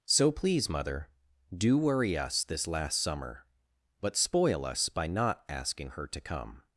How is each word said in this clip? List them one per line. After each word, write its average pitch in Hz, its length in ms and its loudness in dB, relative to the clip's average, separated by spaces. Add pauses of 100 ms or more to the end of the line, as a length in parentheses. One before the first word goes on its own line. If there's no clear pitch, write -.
So 147 260 4
please, 175 380 0
mother, 71 400 -4 (460)
do 113 220 6
worry 131 400 2
us 69 260 -2
this - 240 -4
last 80 320 -2
summer; 67 460 -6 (540)
but 101 160 -2
spoil 139 480 2
us 64 240 -2
by 82 180 -2
not 104 420 -2
asking 67 420 -6
her 73 160 -8
to - 140 -8
come." 55 420 -8 (160)